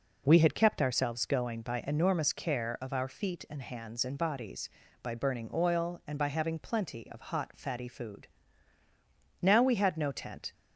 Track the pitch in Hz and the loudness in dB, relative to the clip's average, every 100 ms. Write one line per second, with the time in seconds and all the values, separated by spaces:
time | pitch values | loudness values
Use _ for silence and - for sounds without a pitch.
0 | _ _ 139 165 156 - 220 - 131 - | _ _ 6 8 8 6 4 4 0 2
1 | 120 120 - 131 123 117 117 123 - 151 | -2 -2 -2 0 0 -4 -4 -4 0 2
2 | 180 180 151 - 175 131 113 120 135 135 | 4 2 0 -2 -2 0 -2 -4 -4 -2
3 | 131 - 196 175 - 143 120 120 113 120 | -4 -4 -4 -4 -8 -8 -6 -8 -8 -4
4 | 123 139 165 139 107 64 - - - _ | -4 -2 -2 -2 -8 -10 -12 -16 -20 _
5 | 123 117 139 123 113 151 175 170 170 175 | -6 -2 0 0 -4 0 2 2 -2 -6
6 | - 143 143 147 160 160 - 226 180 117 | -8 -2 0 0 -2 -2 -2 -2 -2 -8
7 | - - - 160 135 - 143 123 123 - | -12 -14 -4 -4 -4 -6 -6 -4 -6 -6
8 | 117 101 - _ _ _ _ _ _ _ | -8 -8 -16 _ _ _ _ _ _ _
9 | _ _ _ _ 180 214 262 208 196 160 | _ _ _ _ 4 6 6 4 2 2
10 | 147 - 107 101 - _ _ | -2 -2 -10 -10 -12 _ _